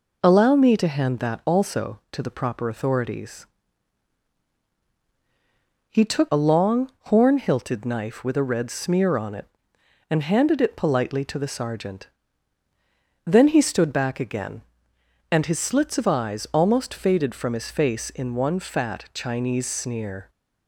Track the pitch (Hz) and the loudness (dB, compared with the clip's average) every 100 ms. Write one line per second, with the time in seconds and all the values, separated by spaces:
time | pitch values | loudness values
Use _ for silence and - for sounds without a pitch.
0 | _ _ 185 190 233 285 262 214 175 143 | _ _ 6 6 6 6 6 4 0 0
1 | 131 123 120 113 - 180 196 - 110 113 | -2 0 -4 -4 0 0 0 -4 -6 -12
2 | _ - 123 - 127 - 120 110 139 127 | _ -8 -8 -6 -6 -4 -8 -4 -2 -2
3 | 113 107 104 - - _ _ _ _ _ | -4 -8 -12 -18 -20 _ _ _ _ _
4 | _ _ _ _ _ _ _ _ _ _ | _ _ _ _ _ _ _ _ _ _
5 | _ _ _ _ _ _ _ _ _ - | _ _ _ _ _ _ _ _ _ 0
6 | 220 - 311 147 151 160 196 240 262 _ | 2 2 2 2 4 4 4 0 -4 _
7 | - 214 254 277 - 131 - 117 120 120 | 2 4 6 4 0 -2 -2 -6 -4 -4
8 | 110 - 123 143 135 117 120 - - 180 | -6 -6 -4 -2 -2 -4 -6 -8 -2 0
9 | 190 131 107 101 - _ _ _ _ _ | 2 0 -4 -10 -14 _ _ _ _ _
10 | _ 160 147 214 302 285 254 - 175 127 | _ -2 2 2 2 2 0 0 0 0
11 | 123 135 139 147 139 - 117 113 101 95 | 0 -4 -6 -6 -8 -6 -8 -6 -10 -14
12 | - _ _ _ _ _ _ _ _ _ | -18 _ _ _ _ _ _ _ _ _
13 | _ _ - 208 294 311 269 - 160 139 | _ _ 4 6 8 6 2 0 0 0
14 | 135 - 120 110 98 110 _ _ _ _ | -4 -4 -8 -6 -8 -12 _ _ _ _
15 | _ _ _ 165 156 165 - 262 302 - | _ _ _ 0 0 -4 0 0 0 0
16 | 226 139 110 107 - 156 185 247 - - | 0 0 -2 -8 -2 2 2 2 -2 -4
17 | 196 185 139 - 127 117 - - 143 113 | 0 0 0 -4 -4 -4 -6 -2 -2 -2
18 | - - 127 120 135 185 - 156 120 95 | -10 -8 -6 -2 -2 -2 -4 -6 -6 -8
19 | - - 120 120 123 127 127 - 127 117 | -12 -10 -6 -4 -2 -2 -4 -8 -8 -8
20 | 107 95 - _ _ _ | -8 -10 -16 _ _ _